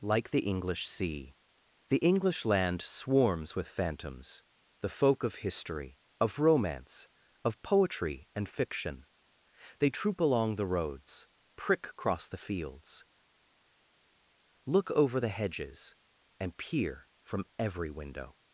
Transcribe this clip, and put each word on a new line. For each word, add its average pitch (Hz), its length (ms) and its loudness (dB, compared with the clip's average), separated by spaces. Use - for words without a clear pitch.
Like 107 300 2
the 135 180 2
English 90 380 0
sea, 73 480 -4
the 139 100 4
English 180 440 2
land 92 380 2
swarms 110 720 2
with 90 120 -2
phantoms, 76 760 -4
the 98 100 -2
folk 139 340 2
of - 200 -4
history, 76 560 -6
of 110 200 0
romance, 104 680 2
of 117 160 0
poetry 87 720 0
and 104 160 -4
fiction. - 560 -4
They 139 140 2
troop - 280 -2
along 117 360 4
the 101 100 0
roads, 82 600 -4
prick - 300 0
across - 420 -2
the - 160 -12
fields, 76 640 -6
look 175 240 2
over 131 280 4
the 113 160 0
hedges, 82 600 -4
and 92 200 -4
peer 78 500 -2
from 95 220 -4
every 87 300 -2
window. 69 480 -10